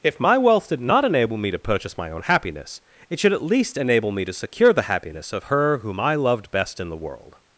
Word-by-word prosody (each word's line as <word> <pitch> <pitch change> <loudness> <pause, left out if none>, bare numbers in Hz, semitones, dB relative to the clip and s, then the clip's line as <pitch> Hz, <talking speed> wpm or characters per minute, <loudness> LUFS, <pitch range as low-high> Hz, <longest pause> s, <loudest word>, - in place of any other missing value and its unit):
If 470 - 0
my 245 - +5
wealth 230 -6 +4
did 160 -6 -3
not 255 - +3
enable 115 - +1
me 100 -2 -3
to - - -5
purchase - - -4
my 85 - -7
own 80 +1 -11
happiness, - - -2 0.3
it 170 - -6
should 205 -1 +4
at - - -3
least 240 +1 0
enable 120 -6 +1
me 95 -2 -4
to 90 - -8
secure 235 - +3
the - - +1
happiness - - -6
of - - -7
her 145 +1 +1
whom 105 -4 -9
I 150 +7 +1
loved 120 -7 -1
best 95 -1 -3
in 90 -2 -8
the 80 - -9
world. 80 0 -14
125 Hz, 245 wpm, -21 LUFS, -, 0.3 s, my